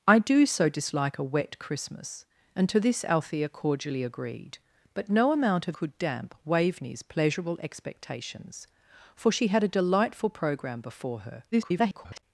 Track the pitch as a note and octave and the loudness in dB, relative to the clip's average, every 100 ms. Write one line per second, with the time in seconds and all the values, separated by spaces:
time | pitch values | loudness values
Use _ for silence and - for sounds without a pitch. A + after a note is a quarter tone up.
0 | - A3+ A3 C#4 C#4+ - D#3+ D3+ - D3 | 8 6 6 4 4 4 2 2 -4 -2
1 | C#3 - C3+ D3 C#3+ - - D3 - - | -2 -2 -2 0 -2 -10 -8 -8 -8 -12
2 | - - - _ _ - F#3 G#3+ A3+ A#3 | -14 -16 -20 _ _ 0 2 4 2 0
3 | - E3 - D#3 D3+ - D#3 C#3+ D3 C3+ | 0 0 0 -4 -4 -2 -2 -2 -2 -4
4 | B2 B2+ B2 A#2 - - _ _ _ - | -4 -6 -10 -10 -14 -20 _ _ _ -8
5 | G3+ G#3 B3+ D4+ A#3+ F3+ - D#3 D#3+ _ | 0 4 4 4 2 2 0 -4 -6 _
6 | E3 A#2+ F#3 - D3+ E3 F3 E3+ C3 - | -4 -4 -8 -14 0 2 2 -2 -10 -12
7 | - - D#3 D3 E3+ E3+ D#3+ - C#3+ - | -6 0 2 0 -6 -8 -10 -12 -14 -14
8 | - A#2+ - - - - - _ _ - | -12 -10 -10 -14 -16 -18 -20 _ _ -20
9 | - - A3+ - A3+ G#3+ G3+ G3 F3+ F#3+ | -20 0 0 2 2 2 2 2 2 2
10 | A3+ - G#3+ - D#3 C#3+ C3 A#2+ A#2+ - | 2 -2 -4 -2 -2 -2 -6 -10 -12 -10
11 | B2+ A#2 G#2+ A#2 - A#3 - F3 A3+ - | -8 -8 -10 -16 -2 -2 0 0 0 0
12 | - - _ | -16 -20 _